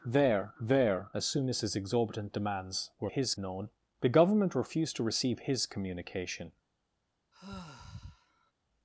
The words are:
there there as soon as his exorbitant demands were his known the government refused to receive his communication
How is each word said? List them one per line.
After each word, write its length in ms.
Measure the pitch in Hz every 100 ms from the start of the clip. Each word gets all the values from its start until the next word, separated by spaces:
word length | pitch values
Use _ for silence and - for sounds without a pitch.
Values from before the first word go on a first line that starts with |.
there 500 | 123 131 139 104 104 -
there 520 | 113 135 117 92 98
as 100 | 104
soon 260 | - 147 131
as 100 | 120
his 160 | 107 107
exorbitant 560 | 98 120 110 107 101
demands 580 | 110 104 98 95 92 - _
were 120 | 101
his 260 | - 120 -
known 320 | 95 92 107 _ _ _
the 80 | 131
government 480 | 151 175 214 185
refused 420 | 131 117 160 160 -
to 60 |
receive 380 | 113 - 127 107
his 260 | - 127 -
communication 840 | - 95 90 87 98 87 - 87 _ _ _ _ _ _ _ _ _ 190 196 165 127 90 - - - _ _ _ _ _ _